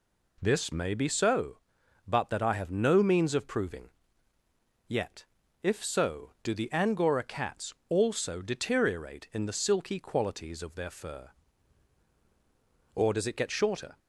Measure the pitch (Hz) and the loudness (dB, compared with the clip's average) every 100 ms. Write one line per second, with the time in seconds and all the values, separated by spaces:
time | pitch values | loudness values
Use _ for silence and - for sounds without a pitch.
0 | _ _ _ _ 95 151 - 82 90 101 | _ _ _ _ 2 2 0 -2 -2 0
1 | 143 - 202 240 71 - _ _ _ _ | 0 2 4 2 -2 -10 _ _ _ _
2 | - 117 - 107 113 104 87 95 120 185 | 0 0 2 0 0 0 -2 0 4 6
3 | 202 180 160 135 - 117 92 67 62 _ | 6 4 4 0 -2 -4 -4 -6 -16 _
4 | _ _ _ _ _ _ _ _ _ 117 | _ _ _ _ _ _ _ _ _ -4
5 | - - - _ _ _ 175 214 - - | -4 -10 -20 _ _ _ -2 -2 -2 0
6 | 131 73 - _ - 104 110 156 208 202 | 0 -2 -14 _ -4 -2 -2 0 0 2
7 | 165 135 - - 107 - - - _ 170 | 2 2 -2 -6 -6 -6 -14 -14 _ 2
8 | 226 208 - 87 95 120 - 254 185 87 | 2 0 -4 -6 -4 -4 0 2 2 0
9 | 73 71 - 110 104 - - 196 - 190 | -8 -14 -8 -4 -2 -2 2 2 0 -8
10 | - 139 104 - 80 82 82 92 87 - | -2 0 0 -4 -10 -8 -10 -8 -8 -8
11 | 82 69 65 _ _ _ _ _ _ _ | -12 -12 -16 _ _ _ _ _ _ _
12 | _ _ _ _ _ _ _ _ _ - | _ _ _ _ _ _ _ _ _ 2
13 | 110 107 113 - 120 - 208 190 - - | 2 2 -2 -2 -4 2 0 0 -8 -16